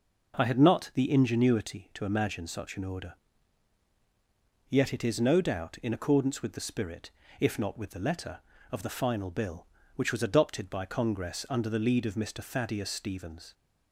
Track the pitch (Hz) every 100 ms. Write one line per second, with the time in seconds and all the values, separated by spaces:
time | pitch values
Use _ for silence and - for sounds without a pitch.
0 | _ _ _ - 117 123 156 185 - -
1 | 131 139 123 117 123 113 - 101 - -
2 | 101 104 104 - 82 - - - 95 92
3 | 90 - _ _ _ _ _ _ _ _
4 | _ _ _ _ _ _ _ 131 131 127
5 | 120 110 120 175 180 95 80 - 117 117
6 | - 143 131 - 110 - - - 90 82
7 | - _ - - 139 - 101 123 101 92
8 | 110 170 - 85 _ _ - 117 117 -
9 | 127 113 92 87 101 82 _ _ _ -
10 | 127 113 113 147 151 - 95 98 95 -
11 | 117 95 87 - - 123 110 110 113 123
12 | 113 101 104 - - 131 113 104 95 -
13 | 107 95 87 80 - _ _ _ _